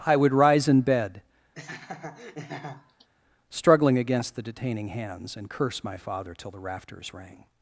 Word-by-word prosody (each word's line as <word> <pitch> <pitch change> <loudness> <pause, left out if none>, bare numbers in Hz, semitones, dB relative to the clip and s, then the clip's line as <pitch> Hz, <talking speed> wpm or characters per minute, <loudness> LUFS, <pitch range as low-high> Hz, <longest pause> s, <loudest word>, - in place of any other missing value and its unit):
I 155 -2 +4
would 140 -1 +3
rise 145 +1 +5
in 135 -2 +6
bed, 115 -7 -2 2.3
struggling 150 -6 +4
against 125 0 -3
the 125 - -9
detaining 115 -1 -8
hands, 100 -6 -11
and 100 -2 -14
curse 130 +2 -5
my 95 - -9
father 90 0 -10
till 85 +4 -15
the 100 -1 -19
rafters 95 0 -13
rang. - - -20
120 Hz, 140 wpm, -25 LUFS, 100-135 Hz, 2.3 s, in